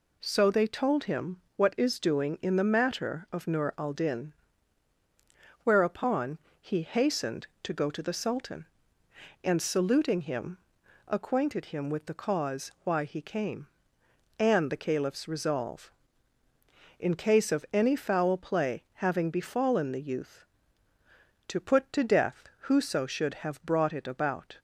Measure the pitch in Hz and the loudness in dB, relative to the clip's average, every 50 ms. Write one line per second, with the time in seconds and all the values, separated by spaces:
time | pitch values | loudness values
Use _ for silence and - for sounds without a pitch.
0 | _ _ _ _ - - - - 208 202 196 220 214 214 - - 269 269 294 294 | _ _ _ _ -10 -4 2 4 4 4 4 4 0 0 0 -2 0 2 2 0
1 | - - 156 120 123 170 185 - _ _ _ - 196 190 - - 247 254 - - | 0 -2 -4 -2 -4 -6 -8 -12 _ _ _ 2 2 2 4 2 0 0 0 0
2 | - 175 151 143 143 143 160 - - 185 185 185 190 214 220 226 247 262 240 - | 0 0 2 2 0 -2 -4 -2 -2 0 2 2 2 2 2 2 2 2 0 -4
3 | - 113 127 160 175 _ - 170 - 170 165 156 147 143 - - 151 147 143 - | -6 -6 -6 -8 -10 _ -8 -6 -4 -2 -2 0 0 -2 -4 -4 -6 -6 -4 -2
4 | 165 151 123 117 135 156 - _ _ _ _ _ _ _ _ _ _ _ _ _ | -2 -2 -2 -4 -6 -12 -16 _ _ _ _ _ _ _ _ _ _ _ _ _
5 | _ _ _ _ _ _ _ _ - - - _ _ 233 214 202 175 175 - - | _ _ _ _ _ _ _ _ -20 -20 -20 _ _ 4 6 6 6 4 0 -2
6 | - 247 220 147 123 131 151 - _ _ _ _ _ - 208 170 160 - - 226 | -2 0 0 0 -2 -4 -6 -10 _ _ _ _ _ -2 -2 -2 -2 0 0 2
7 | 262 302 - - - 113 117 - - - _ _ - - 165 - 151 147 147 - | 2 2 0 0 -4 -4 -6 -6 -12 -14 _ _ -10 -8 -2 -2 -2 -2 -2 -4
8 | 160 175 175 - - 226 240 262 - - - 156 160 _ _ _ _ _ _ _ | -6 -6 -6 -4 -2 -2 -4 -4 -6 -10 -14 -14 -14 _ _ _ _ _ _ _
9 | _ _ _ - - - - _ - - 180 165 - - - 190 185 185 247 302 | _ _ _ -20 -20 -20 -20 _ -2 0 0 0 0 0 0 0 2 4 2 2
10 | 302 - 202 180 143 156 131 120 - - 180 - _ _ _ _ _ _ - _ | 2 2 -2 -2 -2 -4 -6 -4 -6 -8 -12 -14 _ _ _ _ _ _ -20 _
11 | _ - 208 202 - - 254 254 285 294 - 180 - - - 147 143 143 151 151 | _ -4 -4 -4 -2 -2 0 0 0 0 -2 -6 -8 -6 -6 -4 -4 -2 -4 -4
12 | - - 156 - - - 202 175 147 139 135 135 - - _ _ _ 185 165 151 | -6 -8 -12 -8 -2 -2 0 0 0 -2 -4 -6 -8 -12 _ _ _ 0 0 0
13 | 151 151 - 156 - - - 214 214 180 120 - 143 _ _ _ _ _ _ _ | -2 -4 -8 -10 -10 -6 -6 -4 -4 -4 -6 -8 -12 _ _ _ _ _ _ _
14 | _ _ _ _ _ _ _ - 220 220 220 185 156 131 147 - - - 156 151 | _ _ _ _ _ _ _ 0 4 4 4 4 2 0 -4 -4 0 0 0 0
15 | 143 139 139 - - - 160 143 - 160 147 135 117 110 67 - - - _ _ | 0 -2 -4 -6 -8 -8 -8 -2 -2 0 0 0 -2 -6 -8 -12 -18 -20 _ _
16 | _ _ _ _ _ _ _ _ _ _ _ _ _ _ _ _ - - - _ | _ _ _ _ _ _ _ _ _ _ _ _ _ _ _ _ -20 -20 -14 _
17 | - 175 170 - - 220 220 220 214 - 160 151 - _ - 208 220 254 285 262 | -2 -2 0 0 2 4 6 6 6 4 -2 -2 -2 _ 2 4 4 4 2 2
18 | - - 196 180 175 180 185 185 - - 202 175 147 131 117 - _ _ _ - | 0 0 2 4 4 4 2 0 -2 -2 0 2 2 0 -2 -6 _ _ _ -2
19 | 196 185 170 180 165 165 160 180 - - - 240 269 262 247 190 147 135 131 131 | -2 0 2 2 0 0 -2 -2 -4 -2 -2 0 2 2 2 2 0 -2 -4 -6
20 | 147 147 127 127 - - - - - _ _ _ _ _ _ _ _ _ _ _ | -4 -4 -6 -6 -6 -10 -18 -20 -20 _ _ _ _ _ _ _ _ _ _ _
21 | _ _ - _ _ _ _ _ _ - - 175 - - 269 269 269 _ - 285 | _ _ -20 _ _ _ _ _ _ -6 -6 -6 2 4 4 4 4 _ -2 -2
22 | 269 214 208 160 117 101 - - - - _ _ - - 269 285 269 - - 151 | 2 6 6 4 4 2 -2 -10 -20 -20 _ _ -2 2 2 2 2 0 -2 -2
23 | 131 131 - - 156 143 - - - 156 147 - - - 165 160 156 151 160 139 | -2 -2 -4 -2 -2 -4 -4 -6 -8 -8 -8 -8 -2 0 2 2 2 2 0 -4
24 | - 127 127 - 151 143 127 87 - _ - - | -8 -8 -4 -2 -2 -2 -2 -4 -10 _ -20 -20